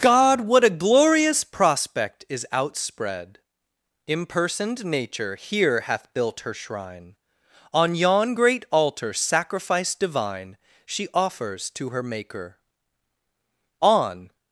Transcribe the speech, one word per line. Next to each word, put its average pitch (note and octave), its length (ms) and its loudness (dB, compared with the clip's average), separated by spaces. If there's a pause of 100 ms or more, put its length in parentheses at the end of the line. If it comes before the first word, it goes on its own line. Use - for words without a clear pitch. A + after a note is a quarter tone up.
God, B3+ 400 4
what A#3+ 220 4
a A3+ 80 6
glorious D4+ 720 4
prospect - 840 0
is B2 240 -8
outspread! G#2 880 -6 (720)
Impersoned F3 760 -4
nature B2 520 -6
here D3+ 460 0
hath - 340 -6
built A#2+ 240 -4
her A2+ 160 -10
shrine: F#2 640 -14 (560)
On E3+ 240 2
yon G3 380 2
great A#3+ 380 2
altar D3 400 0
sacrifice F3+ 840 -2
divine G2+ 600 -4 (300)
She - 300 -6
offers B2 560 -4
to C3 180 -8
her B2 140 -6
Maker. G#2 560 -10 (1200)
On A2+ 480 2 (220)